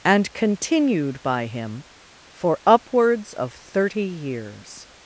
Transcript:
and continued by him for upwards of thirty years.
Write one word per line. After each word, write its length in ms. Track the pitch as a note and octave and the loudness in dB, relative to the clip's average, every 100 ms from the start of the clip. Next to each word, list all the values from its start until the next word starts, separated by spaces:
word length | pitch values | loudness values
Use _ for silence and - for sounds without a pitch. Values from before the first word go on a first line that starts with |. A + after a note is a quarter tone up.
and 280 | - G3+ G3+ | 4 4 2
continued 880 | - A3 G#3 - D#4+ C#4+ F#3 C#3 C3+ | 0 0 0 0 2 2 2 -2 -4
by 220 | C3+ B2 | -4 -2
him 380 | A#2 A#2+ A2+ A2+ - - - - - | -4 -8 -8 -10 -14 -20 -20 -20 -20
for 280 | - F3+ D#3 | -4 -2 2
upwards 680 | - A#3 - B3 A#3 A#3 G#3 | 4 4 4 2 2 0 -4
of 200 | - B2+ | -8 -8
thirty 500 | - - G3 G3 G#3+ | -10 -6 -2 -2 -2
years. 840 | G3 E3+ C#3+ A#2+ G#2+ G#2 G2+ - - - | -6 -6 -8 -8 -10 -16 -18 -20 -20 -20